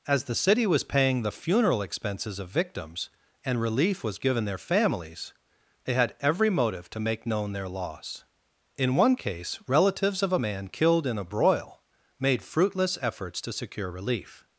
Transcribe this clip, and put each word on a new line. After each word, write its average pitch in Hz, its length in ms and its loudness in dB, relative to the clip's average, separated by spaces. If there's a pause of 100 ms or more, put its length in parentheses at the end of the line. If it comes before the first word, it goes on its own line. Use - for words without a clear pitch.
As 139 160 2
the 120 120 -4
city 220 300 2
was 175 180 4
paying 135 380 2
the 107 100 0
funeral 170 520 2
expenses 101 560 -6
of 92 100 -6
victims 90 600 -4 (340)
and 123 160 0
relief 131 420 0
was 107 140 -4
given 123 280 0
their 98 120 -4
families, 113 720 -2 (520)
they 127 100 -2
had 120 280 2
every 180 280 2
motive 113 420 0
to - 80 -6
make 113 280 -2
known 107 240 0
their 98 180 -4
loss. 90 540 -8 (540)
In 127 180 2
one 151 200 6
case 87 520 -6
relatives 190 540 2
of 185 100 0
a 175 80 2
man 104 300 -2
killed 160 400 2
in 113 100 0
a 98 80 -4
broil 110 560 0 (380)
made 131 240 2
fruitless 180 580 0
efforts 101 400 -4
to 120 120 -8
secure 101 360 -6
relief. 95 560 -6 (140)